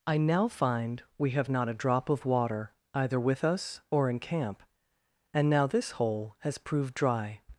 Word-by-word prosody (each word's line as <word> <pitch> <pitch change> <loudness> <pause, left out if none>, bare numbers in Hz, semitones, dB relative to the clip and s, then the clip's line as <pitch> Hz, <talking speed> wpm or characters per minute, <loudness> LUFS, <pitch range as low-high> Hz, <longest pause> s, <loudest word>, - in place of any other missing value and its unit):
I 155 -1 +3
now 165 +8 +4
find 120 - -1 0.2
we 140 -2 +2
have 140 0 +1
not 125 -3 0
a 115 - -3
drop 130 +3 +1
of 145 -5 +1
water, 115 -4 0 0.2
either 130 -2 +1
with 135 +3 +1
us 170 +4 0
or 140 -3 +4
in 120 0 -2
camp, 135 - -4 0.7
and 150 0 +4
now 145 -2 +5
this 230 - 0
hole 110 -2 -2
has 145 -2 -4
proved 140 -4 -2
dry. 110 -6 0
130 Hz, 180 wpm, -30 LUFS, 120-145 Hz, 0.7 s, now